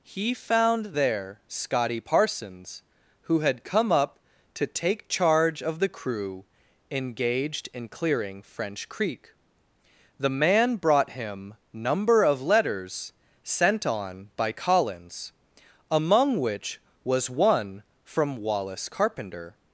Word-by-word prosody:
He 215 +5 -3
found 225 -6 +1
there 100 -8 -1
Scotty 120 -1 -1
Parsons, 95 - -1 0.4
who 165 -1 +1
had 130 -5 0
come 220 +3 +1
up 140 - +2 0.4
to - - 0
take 190 +6 -2
charge 160 -2 +3
of 160 +1 -4
the 195 0 +2
crew 100 - -6 0.4
engaged 130 +2 -2
in 120 -2 -9
clearing 100 -11 -2
French 100 0 -8
Creek. - - -4 0.9
The 140 0 +1
man 200 - +4
brought 150 -5 +3
him 105 -4 -9 0.2
number 205 - +3
of 140 -3 +3
letters 135 - +1 0.3
sent 205 +4 +3
on 100 -2 -5
by 110 -1 0
Collins, 85 - -1 0.6
among 200 - +4
which 100 - -4 0.2
was 130 0 +1
one 125 - +2 0.2
from 145 -4 -1
Wallace 100 -3 -3
Carpenter. 95 - -4
130 Hz, 115 wpm, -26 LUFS, -, 0.9 s, man